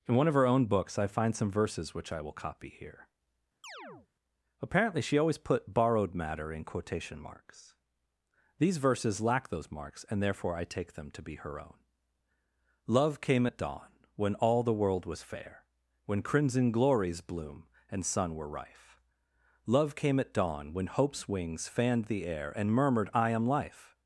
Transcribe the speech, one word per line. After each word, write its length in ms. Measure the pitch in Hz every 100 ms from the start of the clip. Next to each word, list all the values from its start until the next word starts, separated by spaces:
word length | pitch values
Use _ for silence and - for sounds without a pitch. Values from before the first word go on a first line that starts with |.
| -
In 80 |
one 120 | 120 160
of 60 |
her 120 | 143
own 200 | 127 131
books 320 | 113 98 - -
I 100 | 104
find 280 | - 113
some 160 | 110 107
verses 420 | 98 107 - 80
which 180 | 85 -
I 100 | 82
will 120 | 76
copy 360 | - 80 76 73
here. 400 | - 76 - - _ _ _ _ _ - 554 381 - _ _ _ _ _ _
Apparently, 420 | - 175 220 165
she 160 | - 147
always 200 | 165 -
put 340 | - 131 -
borrowed 420 | 98 117 113 95
matter 380 | 87 78 78 76
in 120 | 80
quotation 560 | 80 92 - 85 - 76
marks. 540 | - - - - - _ _ _ _ _ _ _ _ _
These 200 | 165 165
verses 420 | 135 120 117 98
lack 300 | 113 127 -
those 200 | 82 -
marks, 340 | 78 71 - -
and 140 | 104
therefore 340 | 101 98 90 85
I 80 |
take 300 | 87 - 87
them 160 | - 71
to 120 | -
be 140 | 80 73
her 240 | 76 73
own: 180 | 73 - _ _ _ _ _ _ _ _ _ _ -
Love 340 | 117 151 143
came 260 | - 127
at 140 | 123 -
dawn, 340 | 76 69 - _ _ -
when 200 | 101 104
all 280 | 117 120
the 140 | 120 107
world 260 | 101 92
was 180 | 85 76
fair, 440 | - - - - _ _ _ _ -
When 160 | 101
crimson 500 | - 147 143 123 123
glories' 480 | 113 135 123 90 85
bloom 480 | - 85 73 73 78 _ _
and 160 | 95 85
sun 300 | 107 87 80
were 120 | 73
rife; 540 | 73 - - - - _ _ _ _ _ _ -
Love 300 | 131 151 -
came 220 | 147 135
at 140 | -
dawn, 400 | 110 90 73 73
when 140 | 87 92
hope's 420 | - 143 - -
wings 400 | 98 85 80 -
fanned 380 | - 120 120 107
the 180 | 104
air, 340 | 85 78 73 104
And 140 | 104
murmured, 380 | 113 143 120 98
"I 200 | 120 113
am 160 | 113 117
life." 480 | 143 78 - - _